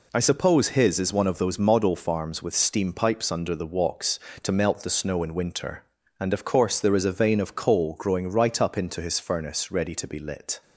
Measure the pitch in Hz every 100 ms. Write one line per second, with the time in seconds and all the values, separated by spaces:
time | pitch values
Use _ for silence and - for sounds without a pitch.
0 | _ 120 120 135 185 165 - 135 113 85
1 | 92 101 98 87 92 90 104 113 104 87
2 | - 82 80 82 85 - - 110 95 87
3 | 113 110 - 85 85 82 80 90 85 -
4 | - - - - - 98 104 - 90 -
5 | 95 90 82 80 87 - - - _ _
6 | _ _ 95 101 - 135 110 - 104 98
7 | 95 90 110 107 92 - - 101 80 80
8 | 101 92 92 104 117 - 107 - 90 -
9 | 82 - - 85 76 - - 90 82 78
10 | - 76 76 71 - - _